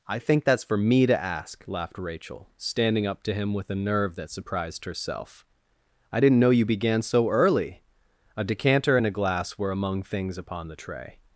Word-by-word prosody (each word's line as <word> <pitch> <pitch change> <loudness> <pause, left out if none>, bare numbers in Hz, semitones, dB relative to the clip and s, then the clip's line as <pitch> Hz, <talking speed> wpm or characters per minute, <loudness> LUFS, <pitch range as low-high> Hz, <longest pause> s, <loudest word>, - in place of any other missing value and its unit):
"I 115 - -4
think 150 +5 +2
that's 130 -3 +3
for 110 - -1
me 120 +5 +5
to 125 -1 +3
ask," 90 -5 -7
laughed - - -7
Rachel, 85 -3 -11
standing 110 -3 0
up 100 - -6
to 110 - -2
him 105 0 -3
with 100 -1 -6
a 100 - -4
nerve 100 -2 -1
that - - -11
surprised - - -7
herself. - - -8 0.7
"I - - -1
didn't 135 -3 +7
know 125 0 +6
you 120 -2 +5
began 110 +1 0
so 115 0 +2
early!" - - +2 0.5
A 110 - -2
decanter 135 +6 +3
and 120 -3 +4
a - - -1
glass 95 -3 -3
were 100 -2 -3
among 95 0 -3
things 95 -3 -6
upon 85 -2 -10
the 80 - -14
tray. - - -13
105 Hz, 195 wpm, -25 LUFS, 95-120 Hz, 0.7 s, didn't